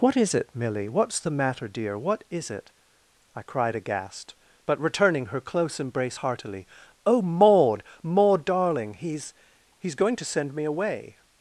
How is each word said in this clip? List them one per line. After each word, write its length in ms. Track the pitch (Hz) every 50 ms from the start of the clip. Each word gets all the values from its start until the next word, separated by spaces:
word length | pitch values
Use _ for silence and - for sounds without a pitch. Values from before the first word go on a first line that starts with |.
'What 160 | 240 262 269
is 160 | 262 220 185 -
it, 160 | 120 - _ -
Milly 340 | 120 120 113 104 104 101 104
what's 300 | 123 190 233 247 - -
the 100 | - 170
matter, 380 | 151 139 135 131 123 - 123
dear 280 | 107 98 120 110 104 101
what 280 | 104 123 180 214 - - _
is 180 | 170 170 - -
it?' 220 | 110 98 - - _ _ _ _ _ _ _ _ _ _ _ _ _
I 80 | 117 101
cried 320 | - - 139 120 117 110
aghast, 580 | 110 92 - 104 95 92 98 - - - - - _ _ _ _ _ _
but 140 | - 147 135
returning 480 | 147 160 - - 202 190 165 139 127
her 120 | 101 - 131
close 400 | - - - 175 170 156 - -
embrace 380 | 147 131 - 139 127 123 -
heartily. 520 | - - 135 123 - - 110 98 95 92 _ - - - - _ _ _
'Oh! 160 | 202 240 247
Maud 640 | 190 175 165 175 202 214 208 185 147 117 107 104 - - - -
Maud 420 | - 160 175 196 208 202 196 170 139
darling, 480 | - 180 185 185 175 160 127 110 104
he's 400 | 104 - 156 170 151 151 - - _ _ _ _ _ _ _ _ _ _
he's 160 | - 185 139
going 200 | - 185 220 247
to 80 | - 160
send 300 | - - 165 143 143 135
me 100 | 151 151
away.' 520 | 151 147 170 202 214 131 104 - - - _ _ _ _ _